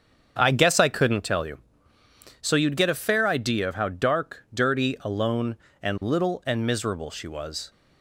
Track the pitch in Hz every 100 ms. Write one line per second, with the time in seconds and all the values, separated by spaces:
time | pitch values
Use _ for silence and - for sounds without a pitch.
0 | _ _ _ - 127 131 165 170 156 -
1 | 127 110 - 92 80 69 _ _ _ _
2 | _ _ - _ - 151 151 143 180 151
3 | - 214 220 139 113 113 92 101 101 92
4 | 127 156 160 - _ 107 127 135 131 -
5 | 107 101 113 117 120 110 _ _ 101 101
6 | 104 165 180 180 - 117 113 117 113 87
7 | 78 - 82 76 78 78 - _ _ _